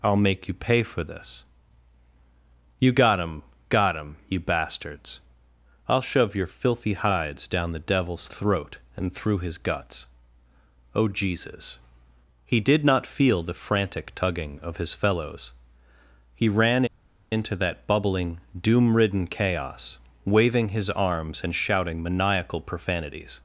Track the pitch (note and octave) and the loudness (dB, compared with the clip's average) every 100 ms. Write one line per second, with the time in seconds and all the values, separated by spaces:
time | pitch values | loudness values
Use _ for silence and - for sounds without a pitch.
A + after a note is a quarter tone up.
0 | G#2+ G2+ G2+ F#2+ - F2+ - A#2+ A2 - | 4 4 4 2 -6 -8 2 2 2 -6
1 | D#2 D#2+ - - - _ _ _ _ _ | -8 -10 -14 -14 -18 _ _ _ _ _
2 | _ _ _ _ _ _ _ _ B2+ B2+ | _ _ _ _ _ _ _ _ 4 6
3 | A#2+ G2 E2 D#2 - _ _ A2+ G2+ D#2+ | 4 4 -2 -6 -14 _ _ 2 2 0
4 | D2+ D2+ - F#2 E2 E2+ D#2 - E2 C#2+ | -10 -16 -6 -6 -2 -2 -2 -6 -10 -12
5 | - - _ _ _ _ _ _ - B2+ | -16 -18 _ _ _ _ _ _ -2 0
6 | - C#3+ A2 G2 F#2 - B2+ A#2+ A2 F#2+ | 2 2 2 0 -4 0 0 0 -2 0
7 | G#2 F#2 D#2 D2+ - F2+ E2+ E2 D#2 F#2+ | 0 0 -2 -8 -4 -2 -2 -6 0 0
8 | F2 E2+ - - G#2 F2+ - - - - | 0 -8 -10 -4 0 0 -2 -16 -18 -6
9 | F#2 - G#2+ G2+ F2 D#2+ - D2 - - | -6 -4 -2 -2 -2 -6 -4 -6 -6 -12
10 | - _ _ _ _ _ _ _ _ - | -12 _ _ _ _ _ _ _ _ 0
11 | A2 F#2+ G2 E2+ D#2 D#2+ - - - - | 0 0 -4 -4 -8 -10 -12 -12 -18 -20
12 | _ _ _ _ _ A#2 G#2 D#3 D3 C3 | _ _ _ _ _ 2 4 4 6 4
13 | - - C3+ F#2 E2+ F2 - G2+ G2 - | 0 2 4 4 -2 -8 -2 0 0 -6
14 | - - F#2 E2+ D2+ C#2+ E2+ E2 E2+ - | -10 -2 -2 -2 -8 -10 -10 -6 -6 0
15 | G#2 F2+ D2 - - - - _ _ _ | 0 0 -6 -10 -16 -18 -20 _ _ _
16 | _ _ _ _ A2+ G#2 A2+ B2 B2 _ | _ _ _ _ 2 4 4 2 0 _
17 | _ _ _ A2 G#2 F#2 F2+ D#2 - G#2 | _ _ _ -4 -2 -2 -2 -4 0 0
18 | G2+ F#2 F2 E2+ - F2+ A2 A#2+ A#2+ A2+ | 2 0 -2 -6 -14 -2 4 6 6 4
19 | A2 G2 E2+ - G2+ E2+ C2+ - - - | 4 2 -4 -2 -2 -2 -6 -8 -8 -10
20 | - _ - G#2+ A#2+ A#2+ G#2+ G#2+ G2 F#2 | -20 _ 2 4 6 2 0 -2 -2 0
21 | F#2+ E2+ D#2+ - F2 E2 - G2 F2 E2 | 0 0 -4 -6 -4 -4 0 0 0 -4
22 | E2+ F2+ G2 F#2+ F2 E2 - - - F2 | -2 0 2 0 -2 -8 -6 -6 -4 -4
23 | D2 - D#2+ - | -4 -12 -14 -14